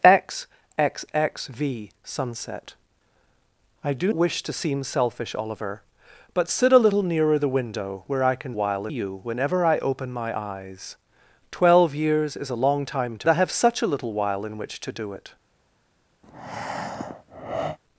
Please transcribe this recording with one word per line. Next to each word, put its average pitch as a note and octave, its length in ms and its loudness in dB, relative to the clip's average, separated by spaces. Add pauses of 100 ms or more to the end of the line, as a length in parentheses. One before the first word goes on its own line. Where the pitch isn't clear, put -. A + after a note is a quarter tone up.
X - 440 6 (320)
X - 340 0
X - 320 -2
V A#2+ 460 -6 (120)
SUNSET - 720 -8 (1080)
"I C#3+ 100 -2
do F3 200 0
wish E3 300 0
to - 80 -6
seem C#3 320 -2
selfish, B2 500 -2
Oliver, G#2+ 480 -6 (540)
but E3+ 120 0
sit B3+ 240 2
a C4 60 10
little G#3 240 6
nearer D#3 380 4
the C#3+ 80 2
window G#2 580 -2
where C3+ 160 -2
I C3 140 4
can B2+ 180 -10
while G2+ 320 0
you G2+ 380 -4
whenever C#3 420 0
I D#3+ 140 4
open C3 300 -2
my A#2 240 -4
eyes. G2 640 -8 (540)
Twelve F3 440 6
years D3+ 400 0
is C#3 140 -8
a A#2+ 140 -2
long C#3+ 240 2
time B2 320 -4
to - 100 0
I E3 60 4
have F3 160 2
such - 320 0
a A#3 60 0
little B2 260 -2
while G2+ 320 0
in G#2+ 100 -8
which - 260 -10
to - 100 -8
do G#2 220 -8
it." - 200 -14 (2750)